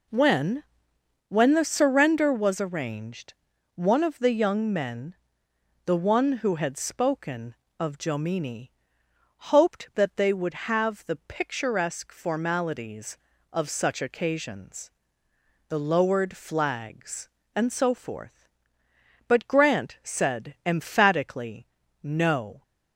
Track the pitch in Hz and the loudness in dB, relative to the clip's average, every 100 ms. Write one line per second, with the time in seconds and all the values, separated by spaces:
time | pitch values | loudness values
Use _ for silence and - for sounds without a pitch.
0 | _ 220 294 160 156 262 _ _ _ _ | _ 2 4 4 0 -4 _ _ _ _
1 | _ _ _ 202 247 311 302 - 285 262 | _ _ _ 4 6 4 2 2 4 6
2 | 302 311 294 247 202 190 196 170 123 107 | 4 4 2 2 0 0 -4 -4 -6 -6
3 | 110 113 - _ _ _ _ - 175 262 | -10 -14 -20 _ _ _ _ -2 2 4
4 | 330 - 247 220 208 202 220 185 127 117 | 2 2 0 2 0 0 -2 -2 -4 -8
5 | 143 - _ _ _ _ _ _ - 175 | -12 -16 _ _ _ _ _ _ -2 0
6 | 185 220 277 247 214 160 151 135 - - | 2 2 2 0 -2 -2 -4 -6 -10 -2
7 | 247 170 - 120 117 - _ _ 160 143 | -2 -2 -8 -10 -12 -16 _ _ -6 -4
8 | 165 147 160 190 139 113 127 _ _ _ | -4 -2 -2 -4 -6 -8 -16 _ _ _
9 | _ _ _ _ - 294 339 - - - | _ _ _ _ 4 6 6 0 -8 0
10 | 202 - 196 196 180 - - 220 220 208 | 0 2 0 0 -4 -6 -4 -2 -2 -6
11 | - 160 - - 359 - 269 208 170 - | -8 -8 -8 -10 -8 -4 -2 0 -2 -6
12 | - - 175 160 170 175 170 147 113 107 | -16 -10 -6 -4 -2 -2 -4 -6 -10 -12
13 | - - _ _ _ 165 151 - 156 - | -14 -18 _ _ _ -4 -4 -2 -2 -2
14 | 131 - 170 160 127 110 95 - - _ | -10 -4 -4 -4 -8 -12 -14 -18 -18 _
15 | _ _ _ _ _ _ _ 156 147 165 | _ _ _ _ _ _ _ -6 0 2
16 | 185 190 190 - - 156 147 120 113 - | 4 2 -2 -8 -6 -2 0 -2 -10 -16
17 | - - - _ _ 202 240 - 247 254 | -14 -14 -14 _ _ -2 -2 0 -2 -2
18 | - 82 57 _ _ _ _ _ _ _ | -8 -12 -14 _ _ _ _ _ _ _
19 | _ _ _ 240 - 269 294 202 - - | _ _ _ 0 4 4 6 2 -4 -12
20 | - - 151 120 143 - 175 170 - - | -12 -2 -2 -2 -10 -6 -2 -2 0 6
21 | 202 165 131 135 120 110 - _ _ _ | 6 6 -4 -8 -10 -12 -20 _ _ _
22 | 147 156 165 143 107 113 _ _ _ | -4 0 2 0 -4 -16 _ _ _